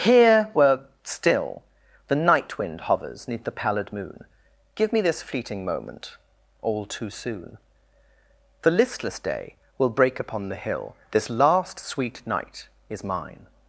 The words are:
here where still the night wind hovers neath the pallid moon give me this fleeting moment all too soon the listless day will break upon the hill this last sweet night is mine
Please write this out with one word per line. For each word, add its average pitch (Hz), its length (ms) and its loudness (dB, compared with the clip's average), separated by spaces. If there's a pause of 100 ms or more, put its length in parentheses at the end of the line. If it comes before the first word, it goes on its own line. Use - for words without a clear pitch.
here 220 500 8
where 139 260 6 (240)
still 82 580 -2 (460)
the 139 80 2
night 156 420 2
wind 87 240 -6
hovers 78 460 -2
neath 120 160 -6
the - 160 -8
pallid 104 340 -2
moon - 320 -10 (520)
give 214 180 0
me 226 80 2
this 175 200 0
fleeting 107 440 -6
moment 62 500 -8 (460)
all 107 240 -2
too 104 240 -10
soon 107 480 -10 (1040)
the 165 100 6
listless 180 480 0
day 55 360 -8 (220)
will 131 120 4
break 127 280 2
upon 101 300 -6
the 95 80 -6
hill 71 400 -8 (160)
this 107 180 0
last 151 500 2
sweet - 460 -6
night - 440 -6 (180)
is 107 160 -10
mine 92 440 -8 (200)